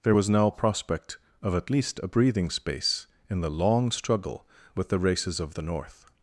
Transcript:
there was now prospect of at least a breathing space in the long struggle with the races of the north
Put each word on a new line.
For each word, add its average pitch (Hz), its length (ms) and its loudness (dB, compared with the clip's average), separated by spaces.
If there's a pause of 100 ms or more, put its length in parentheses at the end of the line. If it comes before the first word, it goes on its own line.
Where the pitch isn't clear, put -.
there 110 120 4
was 101 160 4
now 104 200 4
prospect - 680 -2 (260)
of 92 120 0
at 87 140 -2
least 139 320 0
a 95 60 -8
breathing 107 440 2
space - 560 -6 (220)
in 92 120 -2
the 80 100 -2
long 110 400 2
struggle - 560 -4 (280)
with 92 160 -4
the 98 80 2
races 90 420 0
of 78 160 -8
the 82 80 -6
north 78 420 -8 (180)